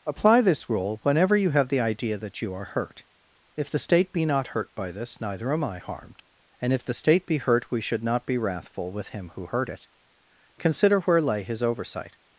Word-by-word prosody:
Apply 215 +11 +5
this 185 - +2
rule 105 -1 -2
whenever 180 +9 +4
you 195 -4 +2
have 140 -3 +3
the 135 -2 +1
idea 110 -1 -1
that 105 -1 -8
you 110 -5 -4
are 95 +2 -8
hurt. - - -6 0.5
If 150 -2 -4
the - - -1
state 180 +4 +4
be 165 -4 0
not 135 -4 0
hurt 110 -3 -5
by 95 -4 -6
this, 115 +5 -3
neither 110 +6 -4
am 155 0 0
I 110 -11 -4
harmed, 90 - -12 0.4
and 125 +1 0
if 130 -2 0
the 125 - -3
state 165 +8 +4
be 160 -3 0
hurt 120 -2 +1
we 120 -3 -2
should 115 +1 -2
not 120 +1 -1
be 125 -1 -1
wrathful 90 -4 -5
with 105 0 -8
him 95 -5 -11
who - - -10
hurt - - -2
it. - - -12 0.7
Consider 200 +5 +4
where 170 -1 +4
lay 105 -10 -1
his 115 +3 -5
oversight. 120 0 -3
125 Hz, 220 wpm, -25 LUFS, 110-155 Hz, 0.7 s, Apply